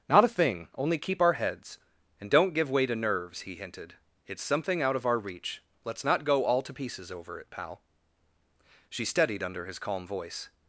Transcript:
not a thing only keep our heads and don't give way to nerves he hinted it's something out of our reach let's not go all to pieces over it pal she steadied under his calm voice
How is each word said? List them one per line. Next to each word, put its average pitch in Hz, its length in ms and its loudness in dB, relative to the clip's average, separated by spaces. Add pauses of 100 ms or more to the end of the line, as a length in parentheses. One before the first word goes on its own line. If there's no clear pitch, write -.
not 185 160 12
a 226 40 0
thing 101 460 0
only 156 220 0
keep 185 240 -2
our 170 120 6
heads 101 440 -4 (420)
and 104 100 -10
don't 165 240 6
give 151 160 0
way 131 160 2
to 123 100 -2
nerves 98 460 -2
he 92 140 -12
hinted 87 400 -12 (320)
it's 98 160 -10
something 165 380 -2
out 135 140 2
of 127 100 -4
our 120 140 2
reach 95 420 -10 (220)
let's - 200 -8
not 160 200 0
go 143 220 2
all 127 160 2
to 131 120 -12
pieces 117 400 -10
over 85 280 -10
it - 100 -18
pal 85 320 -12 (1080)
she 117 160 -6
steadied 113 380 0
under 90 220 -8
his 92 140 -12
calm 92 280 -6
voice 90 420 -8 (180)